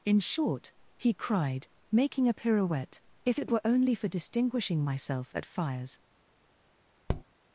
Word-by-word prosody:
"In 210 0 +5
short!" 310 - +1 0.2
he 240 -2 +3
cried, 145 - -1 0.2
making 260 +2 +4
a 235 - +4
pirouette, 200 - 0 0.2
"if 250 +3 +2
it - - -5
were 225 -2 +3
only 250 +1 +4
for 210 -1 -3
distinguishing 200 - +1
myself 135 -2 -2
at - - -3
fires!" 130 -6 -4
210 Hz, 125 wpm, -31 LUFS, 145-240 Hz, 0.2 s, In